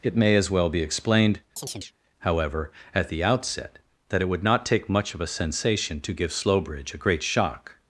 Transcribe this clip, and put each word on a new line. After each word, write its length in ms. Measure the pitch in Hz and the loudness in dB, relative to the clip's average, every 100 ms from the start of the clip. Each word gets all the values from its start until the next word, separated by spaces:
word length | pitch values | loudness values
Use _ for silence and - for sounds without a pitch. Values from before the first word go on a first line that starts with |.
It 140 | 127 101 | 0 2
may 180 | 107 | 6
as 140 | 104 92 | 4 4
well 200 | 92 87 | 2 2
be 120 | 82 | 0
explained, 600 | 78 - - 110 107 98 _ - - 104 - _ _ _ | -2 -4 2 4 4 0 _ -14 -12 -12 -14 _ _ _
however, 540 | 95 82 76 78 76 - - | 0 0 0 -4 -8 -14 -6
at 160 | 98 87 | -4 -2
the 140 | 82 | 0
outset, 560 | 92 127 - - - - _ _ _ | 0 0 -2 -10 -12 -18 _ _ _
that 120 | 95 | -2
it 80 | 92 | 0
would 140 | 90 | 0
not 240 | 107 120 - | 2 2 2
take 220 | 113 - | 0 2
much 260 | 98 104 | 0 0
of 60 | - | -6
a 60 | 85 | -8
sensation 760 | - 82 78 120 107 - 78 | -4 -4 0 0 0 -4 -6
to 120 | - | -6
give 200 | 85 85 | -4 -4
Slowbridge 600 | - 101 98 78 73 71 | -2 2 2 0 -10 -12
a 60 | 76 | -2
great 240 | 104 85 | 0 0
shock. 520 | - 123 87 - - - | 0 0 0 -4 -18 -20